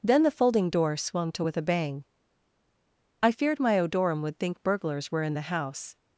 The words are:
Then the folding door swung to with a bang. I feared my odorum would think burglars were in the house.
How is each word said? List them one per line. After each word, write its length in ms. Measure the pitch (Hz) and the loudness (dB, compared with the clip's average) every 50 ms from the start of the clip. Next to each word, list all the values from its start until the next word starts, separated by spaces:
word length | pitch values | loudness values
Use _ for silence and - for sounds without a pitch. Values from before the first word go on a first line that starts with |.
| - | 4
Then 200 | 208 247 294 320 | 4 4 6 6
the 80 | 302 | 4
folding 380 | - - 247 247 226 220 185 175 | 4 4 2 4 4 2 0 2
door 280 | 156 170 160 151 151 | 2 2 0 0 0
swung 340 | 151 - - - 175 170 165 - | -4 -6 -4 -4 -4 -4 -4 -4
to 100 | - | -2
with 160 | 165 165 156 | -4 -2 -2
a 40 | 170 | -2
bang. 420 | 156 170 175 175 160 143 139 139 143 _ _ _ _ _ _ _ _ _ _ _ _ _ _ _ _ _ _ _ _ _ _ _ | -2 0 0 0 -2 -4 -6 -10 -12 _ _ _ _ _ _ _ _ _ _ _ _ _ _ _ _ _ _ _ _ _ _ _
I 100 | - 233 | 0 0
feared 280 | 226 - 285 294 302 285 | 2 2 0 0 0 2
my 200 | 269 240 214 190 | 2 2 2 2
odorum 440 | 175 165 - 185 185 175 160 151 | 2 0 0 0 0 0 0 -2
would 160 | 151 156 156 _ | -4 -6 -4 _
think 240 | 190 180 175 _ | -4 -4 -4 _
burglars 480 | _ 185 202 196 - 160 147 143 143 - | _ -2 -2 0 -2 -4 -4 -4 -6 -4
were 140 | 160 160 156 | -4 -2 -2
in 100 | 156 151 | -2 -4
the 160 | 151 147 151 | -4 -4 -4
house. 460 | 180 165 143 135 139 - - - - _ _ _ _ | -4 -4 -4 -6 -8 -12 -16 -16 -18 _ _ _ _